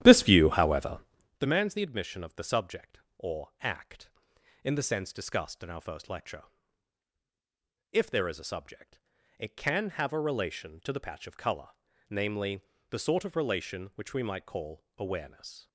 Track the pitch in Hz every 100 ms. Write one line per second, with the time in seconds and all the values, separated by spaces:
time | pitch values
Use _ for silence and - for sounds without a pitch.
0 | 240 233 - 92 78 - 78 71 - -
1 | - _ _ _ 135 170 208 208 190 107
2 | 90 95 82 - - 117 92 90 - -
3 | _ _ 90 78 71 _ 123 85 - -
4 | - _ _ _ _ _ 131 143 - 104
5 | 92 - - 107 80 - 87 85 - 78
6 | - 90 - 80 - _ _ _ _ _
7 | _ _ _ _ _ _ _ _ _ 208
8 | - 107 90 82 - 85 - - - _
9 | _ _ _ _ 110 - 147 170 214 -
10 | 151 156 151 127 90 - 80 80 - 135
11 | - 76 - - 120 82 - _ _ _
12 | _ 101 104 104 101 98 _ _ _ 117
13 | - 180 196 165 135 92 - 92 95 -
14 | 104 135 113 95 - - 78 80 _ -
15 | 98 90 69 - - - -